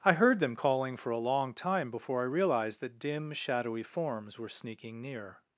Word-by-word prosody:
I 190 -1 +9
heard 235 +5 +7
them 135 -6 +2
calling 130 0 +1
for 120 - -5
a 115 - 0
long 130 +2 +1
time 180 - 0
before 125 +2 -3
I 125 +3 -1
realized 115 - +2
that 120 -3 -9
dim, 150 +1 -3
shadowy 120 -5 -1
forms 110 - -5
were 110 -2 -8
sneaking 115 +1 -9
near. 110 -9 -10
125 Hz, 195 wpm, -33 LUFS, 115-150 Hz, -, I